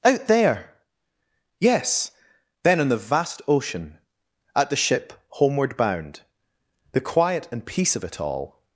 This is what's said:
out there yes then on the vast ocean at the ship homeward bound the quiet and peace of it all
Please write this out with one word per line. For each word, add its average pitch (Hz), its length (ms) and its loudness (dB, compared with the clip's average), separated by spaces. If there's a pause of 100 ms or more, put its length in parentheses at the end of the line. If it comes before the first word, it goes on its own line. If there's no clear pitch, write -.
out 262 240 4
there 214 440 2 (880)
yes - 520 0 (520)
then 175 160 4
on 143 100 2
the 120 80 4
vast 135 500 -4
ocean 87 520 -2 (560)
at 139 140 2
the 143 60 -2
ship - 380 -2 (160)
homeward 139 480 0
bound 87 440 -2 (720)
the 131 80 0
quiet 170 500 -2
and 117 140 -8
peace - 300 -2
of 92 80 -6
it - 160 -12
all 69 420 -8 (140)